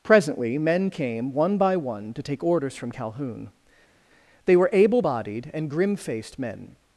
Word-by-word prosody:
Presently 145 - +4
men 165 +5 +2
came, 130 -7 -4
one 160 +9 +1
by 190 -2 +3
one, 115 - -6
to 145 - -8
take 140 -1 -6
orders 165 -6 0
from 120 -2 -8
Calhoun. 110 -3 -9 1.0
They 180 -1 +8
were 180 0 +4
able 220 +5 +6
bodied 115 - -3
and 155 -1 -5
grim 190 +6 +1
faced 110 -10 -8
men. - - -9
150 Hz, 165 wpm, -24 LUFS, 120-185 Hz, 1.0 s, They